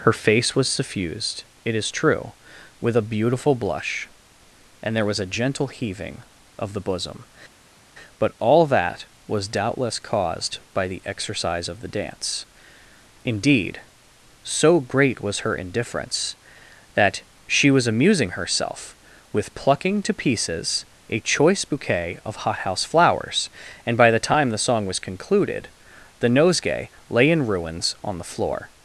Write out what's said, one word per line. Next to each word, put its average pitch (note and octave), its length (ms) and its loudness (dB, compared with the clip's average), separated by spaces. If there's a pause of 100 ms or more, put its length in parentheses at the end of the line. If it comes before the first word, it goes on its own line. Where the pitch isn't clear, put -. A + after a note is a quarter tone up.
Her A#2 120 4
face - 420 2
was C3+ 120 2
suffused, - 760 -6 (200)
it A2+ 120 -2
is G#2+ 160 -4
true, - 400 0 (500)
with A#2 160 2
a A2+ 60 4
beautiful A2+ 500 0
blush, G2 560 -4 (720)
and A2 140 -4
there A2 100 2
was G#2 140 0
a G2 80 -4
gentle B2+ 400 -2
heaving G#2 560 -8 (340)
of G2+ 160 -6
the G2+ 80 -6
bosom, F2 440 -6 (920)
but G#2+ 220 0
all D3 260 6
that G2+ 380 0 (240)
was G2+ 180 -2
doubtless A2+ 540 -4
caused - 580 -4 (160)
by F#2 140 0
the F#2 180 -8
exercise F2 600 -4
of F#2 140 -12
the E2+ 60 -10
dance; - 580 -8 (760)
indeed, A2+ 540 0 (640)
so D#3+ 380 2
great C3 420 0
was G2+ 240 -4
her G2+ 80 -2
indifference, F#2 800 -6 (600)
that G2 240 4 (260)
she - 240 4
was C3 160 4
amusing A#2+ 440 2
herself - 680 -6 (360)
with - 220 -2
plucking F#3 480 2
to G#3+ 100 -2
pieces - 720 -2 (240)
a A2+ 120 -2
choice - 440 2
bouquet F2+ 640 -4
of - 160 -10
hothouse G2+ 400 -2
flowers, - 680 2 (360)
and A#2 100 0
by A#2 140 8
the A2+ 80 4
time C3 320 2
the G#2+ 80 -2
song A2+ 260 0
was F#2 140 -4
concluded, - 680 -2 (500)
the A#2+ 100 2
nosegay B2+ 600 4 (200)
lay C3 220 6
in D#3 160 2
ruins E2+ 560 -2
on F#2 160 -6
the E2 60 -8
floor. - 460 -4 (140)